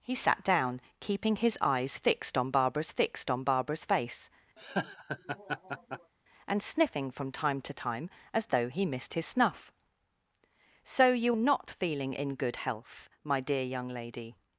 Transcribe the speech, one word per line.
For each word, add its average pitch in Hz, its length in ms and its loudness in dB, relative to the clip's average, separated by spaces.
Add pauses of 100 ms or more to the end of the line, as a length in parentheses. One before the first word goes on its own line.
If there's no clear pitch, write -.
He 254 120 -4
sat - 280 2
down, 131 380 2 (180)
keeping 202 360 0
his - 260 0
eyes 131 380 2
fixed - 360 0
on 131 140 2
Barbara's 131 420 2
fixed - 360 -2
on 131 140 0
Barbara's 131 420 0
face, 131 460 0 (2250)
and 202 120 0
sniffing 143 500 0
from 135 200 -6
time 139 300 0
to - 120 -10
time 123 360 -4 (240)
as 220 140 0
though 123 220 2
he 165 160 0
missed 131 280 -4
his - 120 -2
snuff. - 460 0 (1120)
"So 254 300 6
you 240 240 4
not - 380 0
feeling 139 380 -2
in 139 240 -2
good 123 200 0
health, - 520 -6 (160)
my 139 160 0
dear 131 240 0
young 127 240 -4
lady." 117 480 -10 (220)